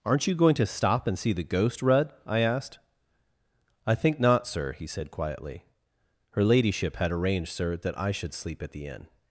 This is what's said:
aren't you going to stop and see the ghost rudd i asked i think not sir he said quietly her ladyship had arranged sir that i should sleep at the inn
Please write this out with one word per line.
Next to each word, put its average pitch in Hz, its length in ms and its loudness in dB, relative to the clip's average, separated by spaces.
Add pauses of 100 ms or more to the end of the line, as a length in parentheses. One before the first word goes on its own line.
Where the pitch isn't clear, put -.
aren't 127 240 2
you 190 60 0
going 165 220 6
to 117 100 2
stop 107 400 0
and 92 120 -2
see 113 140 0
the 87 120 -2
ghost 98 400 0
rudd 135 280 2 (140)
i 113 140 -2
asked 117 400 -2 (1040)
i 113 100 2
think 151 240 0
not 123 280 4
sir 69 260 -4
he 80 140 -10
said 78 240 -8
quietly 76 540 -8 (640)
her 104 120 2
ladyship 107 520 2
had 87 160 -2
arranged 87 400 0
sir 85 260 -2
that - 220 -6
i 98 120 -2
should 87 220 -6
sleep - 300 -10
at - 80 -12
the 73 160 -10
inn 62 200 -12 (240)